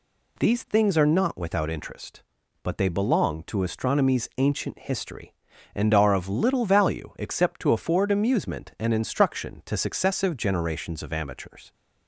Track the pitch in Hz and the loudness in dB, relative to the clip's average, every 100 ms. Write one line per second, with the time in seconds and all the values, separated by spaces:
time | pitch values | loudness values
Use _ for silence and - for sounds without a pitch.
0 | _ _ _ _ 151 240 - 220 214 160 | _ _ _ _ 0 0 0 2 4 4
1 | 151 170 180 - 85 85 78 80 - - | 4 4 0 -4 -2 0 0 -4 -8 -16
2 | - - _ _ _ _ 92 - 95 87 | -18 -20 _ _ _ _ -6 0 0 2
3 | 101 175 120 78 - 104 92 - 127 143 | 2 2 0 -2 -4 -2 -2 -2 -2 2
4 | 135 127 - - 139 139 147 - - 127 | 2 0 -2 0 0 0 -8 -10 -6 -6
5 | - - - _ _ - - - 107 104 | -6 -12 -14 _ _ -20 -10 -2 4 6
6 | 104 98 95 104 226 262 202 202 175 67 | 6 4 0 0 0 0 2 4 4 -2
7 | - - - - 175 _ - 113 - 170 | -8 -10 -8 -2 -2 _ 0 0 0 -2
8 | 202 202 220 254 104 71 - - 113 110 | 0 0 2 0 -2 -8 -10 -6 -2 0
9 | 110 - 196 - - 101 - 104 101 - | -2 0 0 0 -10 -12 -6 -4 -2 0
10 | 190 - 190 143 104 92 82 78 - 78 | -2 0 -2 0 0 0 0 -2 -6 -8
11 | 73 80 71 64 - - - _ _ _ | -6 -6 -6 -10 -16 -20 -20 _ _ _